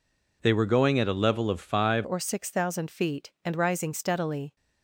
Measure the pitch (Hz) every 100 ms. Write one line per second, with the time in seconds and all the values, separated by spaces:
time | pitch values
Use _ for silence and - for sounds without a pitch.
0 | _ _ _ _ 113 110 107 120 139 135
1 | 98 95 107 110 110 90 - 104 107 113
2 | - 180 - 202 - 190 180 175 160 -
3 | 175 143 - _ 175 165 175 180 156 156
4 | - 175 160 147 143 _ _ _